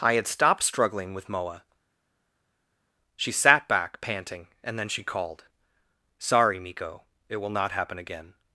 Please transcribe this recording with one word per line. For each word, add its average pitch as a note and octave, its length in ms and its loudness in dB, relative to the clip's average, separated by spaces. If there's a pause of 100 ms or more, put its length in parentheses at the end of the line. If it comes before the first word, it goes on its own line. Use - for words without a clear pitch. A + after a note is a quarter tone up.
I A#2 120 4
had A2+ 100 0
stopped - 380 2
struggling G2 500 -2
with F#2+ 160 -10
Moa. F2+ 320 -6 (1500)
She - 140 -4
sat C#3+ 380 6
back, F2+ 320 0
panting; F#2+ 480 -8 (160)
and A2+ 160 -6
then G#2+ 80 -4
she G#2 160 -8
called: E2+ 400 -6 (760)
"Sorry, A2+ 400 4
Miko. F2+ 440 -12 (260)
It G#2+ 80 -8
will G#2 140 -6
not G2+ 220 0
happen F#2 260 -4
again." F2 340 -14 (220)